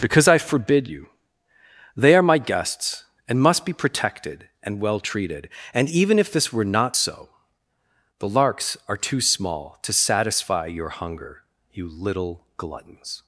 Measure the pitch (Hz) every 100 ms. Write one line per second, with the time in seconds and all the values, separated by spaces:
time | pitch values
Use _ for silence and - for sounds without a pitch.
0 | 113 160 147 165 - 143 104 143 123 71
1 | - _ _ _ _ _ _ - - -
2 | 135 180 180 160 110 92 85 - - -
3 | _ _ - 123 143 175 - 170 139 -
4 | 107 - - 73 - _ - 101 104 104
5 | - 107 92 73 - - - 123 143 170
6 | 196 214 196 160 - 117 101 107 123 -
7 | - 80 - _ _ _ _ _ _ _
8 | _ _ 101 113 135 104 - - - 104
9 | - 135 - - 92 78 71 - - -
10 | - 104 110 - - 90 82 85 78 -
11 | 87 82 67 71 _ _ _ - 87 80
12 | 98 92 90 85 _ - 85 76 - -
13 | - -